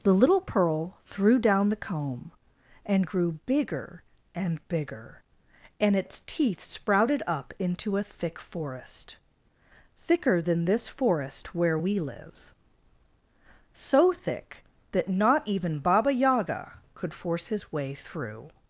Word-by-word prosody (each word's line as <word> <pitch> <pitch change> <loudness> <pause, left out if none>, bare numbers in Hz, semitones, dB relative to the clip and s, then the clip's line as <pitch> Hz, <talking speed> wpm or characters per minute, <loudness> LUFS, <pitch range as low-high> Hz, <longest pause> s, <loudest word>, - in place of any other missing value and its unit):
The 195 - +6
little 260 - +6
pearl 170 - 0
threw 215 +6 +4
down 205 -3 +4
the 215 - +1
comb, 145 - -6 0.5
and 195 -2 +3
grew 170 -2 -1
bigger 255 - -2 0.3
and 170 -3 -3
bigger, 150 -10 -6 0.6
and 205 -1 +4
its 190 - -1
teeth 250 - -1
sprouted 220 +8 +2
up 155 -7 -3
into 195 +2 -2
a 200 - 0
thick 170 -5 -7
forest, 140 -7 -9 0.8
thicker 335 - +2
than 170 0 0
this 215 +6 +1
forest 170 - -2
where 170 -2 +2
we 190 +5 0
live 145 -5 -10 1.3
so 310 +7 +6
thick 355 - -8 0.3
that - - 0
not 215 +10 +4
even 180 -7 -2
Baba 210 - +4
Yaga 265 -1 +1 0.2
could - - -7
force 170 -1 -4
his 215 -3 -5
way 140 -3 -4
through. 115 -1 -10
185 Hz, 130 wpm, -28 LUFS, 165-215 Hz, 1.3 s, The